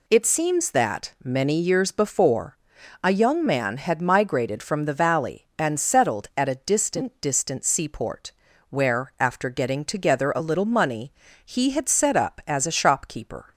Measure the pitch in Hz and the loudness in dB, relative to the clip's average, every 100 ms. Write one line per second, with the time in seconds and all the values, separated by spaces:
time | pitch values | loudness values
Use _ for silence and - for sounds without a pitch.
0 | _ 233 - - 349 359 - 135 110 98 | _ 4 4 0 2 0 0 0 0 -2
1 | - _ 131 131 139 156 175 185 190 - | -10 _ -4 0 0 0 2 2 0 0
2 | 208 - 170 113 - _ _ _ - - | -2 4 4 4 -4 _ _ _ -20 -2
3 | 180 196 226 330 294 135 104 120 175 160 | 0 2 2 2 0 0 -2 -4 -4 -2
4 | 175 190 214 139 117 104 - 151 151 143 | 2 2 4 0 -2 -6 -4 -4 -2 0
5 | 170 165 117 60 _ - 156 151 - 262 | 2 2 -2 -8 _ -4 -2 -2 2 2
6 | 202 104 - - 135 131 - 214 - 170 | 2 -2 -6 -2 -2 -4 0 0 0 -4
7 | 254 _ 143 127 - 131 - - 151 - | -6 _ -2 -2 -2 -6 -2 -2 -4 -6
8 | 113 - - _ _ _ _ 135 135 120 | -6 -6 -16 _ _ _ _ 0 2 0
9 | 131 _ 127 - 135 123 127 139 151 196 | -4 _ -2 0 -6 -2 -2 -2 -4 -2
10 | 180 131 139 - 160 156 208 233 156 113 | 0 2 0 -2 0 0 0 2 0 -2
11 | 127 _ - - - - 262 269 294 - | -10 _ -20 -20 -8 -2 0 0 0 0
12 | 285 208 104 - - 143 160 - 151 139 | 2 2 0 -6 -6 -4 -2 2 2 2
13 | - 120 104 - - | -4 -14 -12 -14 -14